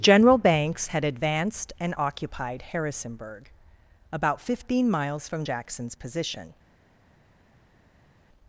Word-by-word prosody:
General 225 +6 +10
Banks 165 -6 +3
had 155 -4 -1
advanced 155 - -1
and 175 +1 -3
occupied 140 -3 -5
Harrisonburg, 120 -9 -6 0.6
about 150 -2 0
fifteen 245 0 0
miles 145 -4 -2
from 160 -1 -6
Jackson's 120 -3 -6
position. 130 - -7
155 Hz, 90 wpm, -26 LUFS, 130-175 Hz, 0.6 s, General